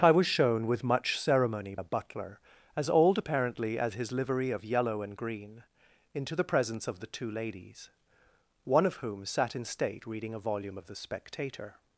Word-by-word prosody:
I 170 - +12
was 180 +3 +7
shown 115 -7 +4
with 120 +2 0
much 125 0 +2
ceremony 110 -9 +2
a 95 - -6
butler, 80 - -6 0.3
as 150 - -2
old 175 +6 +7
apparently 125 - -1
as 115 -4 -1
his 120 +1 -5
livery 130 0 0
of - - -4
yellow 115 -2 +1
and 100 0 -8
green, 110 0 -8 0.5
into 145 +3 -4
the 180 +2 +2
presence 115 -7 0
of 90 - -5
the 110 - -9
two 115 +1 -7
ladies, 110 -4 -8 0.7
one - - +6
of - - -1
whom 100 -3 -7
sat 120 +3 0
in 125 -3 -5
state 115 +2 -4
reading 110 0 -7
a 110 - -7
volume 100 -2 -4
of - - -14
the - - -14
Spectator. 120 -8 -8
115 Hz, 185 wpm, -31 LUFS, 105-130 Hz, 0.7 s, I